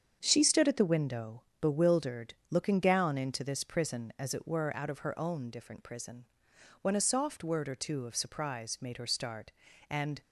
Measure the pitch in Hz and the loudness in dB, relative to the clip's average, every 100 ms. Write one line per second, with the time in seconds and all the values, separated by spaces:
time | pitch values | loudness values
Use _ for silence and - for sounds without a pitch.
0 | _ _ - 294 294 - 285 285 185 165 | _ _ 2 4 6 6 4 4 4 4
1 | 139 120 110 113 _ _ 156 143 175 170 | 2 -4 -8 -12 _ _ 0 4 6 6
2 | 139 120 117 - _ 170 - 190 185 185 | 2 -8 -12 -18 _ 0 2 4 6 4
3 | 175 139 131 - 135 139 - 175 156 120 | 2 0 -2 -4 -4 -4 -2 -2 -2 -4
4 | 113 - 139 135 - 160 151 127 147 139 | -8 -8 -6 -6 -2 -2 -2 -4 -6 -4
5 | 151 - 165 165 120 117 - 113 - 120 | -6 -4 -4 -4 -6 -10 -12 -16 -12 -12
6 | - 120 123 _ _ _ - - 196 202 | -10 -14 -20 _ _ _ -20 -4 0 2
7 | - 254 294 - 160 165 139 131 - 147 | 2 2 0 -4 -2 -2 -2 -6 -4 -4
8 | 120 - - - 151 120 113 - 127 120 | -4 -4 -6 -4 -4 -4 -6 -8 -8 -6
9 | 120 - 123 110 - _ - - - 147 | -4 -4 -4 -8 -12 _ -20 -20 -4 -2
10 | 147 143 _ | -2 -4 _